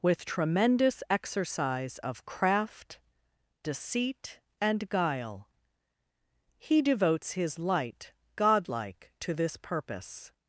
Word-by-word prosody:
With 175 -1 +3
tremendous 230 +10 +3
exercise 140 - -1
of 125 -1 -7
craft, 200 +3 0 0.6
deceit, 245 - -4 0.2
and 215 -1 +1
guile, 125 - -1 1.1
he 310 -1 +4
devotes 200 - +2
his 170 -3 -3
light 170 - -2 0.2
godlike 170 - +1
to 170 - -3
this 165 0 -1
purpose. - - -7
180 Hz, 90 wpm, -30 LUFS, 140-215 Hz, 1.1 s, he